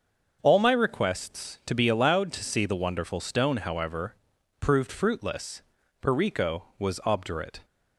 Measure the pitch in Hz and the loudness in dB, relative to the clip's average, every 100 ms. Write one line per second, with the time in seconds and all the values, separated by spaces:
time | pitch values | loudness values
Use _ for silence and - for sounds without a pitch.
0 | _ _ _ _ 143 185 233 254 226 - | _ _ _ _ 6 6 6 2 0 0
1 | 98 90 - - - - - 120 117 113 | 0 0 -8 -14 -16 -14 -4 2 4 4
2 | 135 180 190 - - 113 101 92 90 87 | 4 4 0 -6 -4 -2 0 0 -2 -2
3 | 82 87 - 123 139 123 87 82 80 82 | -4 -6 -2 0 0 0 -4 -4 -4 -4
4 | 95 - _ _ _ _ - 139 131 - | -6 -10 _ _ _ _ 2 2 0 -2
5 | 202 226 95 - - - _ _ _ _ | -2 0 -4 -6 -10 -16 _ _ _ _
6 | - 131 202 - 87 82 - _ 98 90 | -2 0 0 0 -2 -2 -10 _ -4 -2
7 | 110 101 92 80 82 - _ _ _ | 0 -2 -2 -8 -8 -14 _ _ _